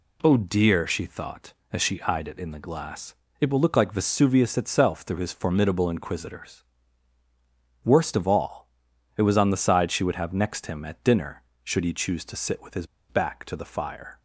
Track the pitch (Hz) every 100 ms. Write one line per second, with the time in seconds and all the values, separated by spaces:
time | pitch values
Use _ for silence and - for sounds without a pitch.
0 | _ _ 165 131 92 101 107 92 80 -
1 | 85 - 104 - - _ _ 90 - 95
2 | - 82 76 76 87 76 73 78 76 -
3 | - _ _ _ 139 135 165 135 104 -
4 | - - 139 131 120 - 107 - 123 -
5 | - 85 90 - 92 95 101 92 87 85
6 | - 85 - 85 - - _ _ _ _
7 | _ _ _ _ _ _ _ _ 107 147
8 | 160 104 90 101 69 - _ _ _ _
9 | _ - 104 104 101 95 - 90 87 -
10 | 90 87 85 95 104 - - 78 76 -
11 | - 113 71 - _ _ - - 87 85
12 | - 85 - - - - - 95 85 _
13 | _ 98 82 - - 78 80 - 73 69
14 | - -